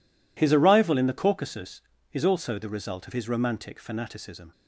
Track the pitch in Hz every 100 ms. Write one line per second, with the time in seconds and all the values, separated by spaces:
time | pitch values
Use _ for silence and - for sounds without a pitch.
0 | _ _ _ - 151 147 175 214 180 135
1 | 127 127 196 196 - 107 92 - _ _
2 | _ 135 165 180 - 104 104 104 104 92
3 | - 123 110 120 123 110 - - - 113
4 | 117 - - 87 82 _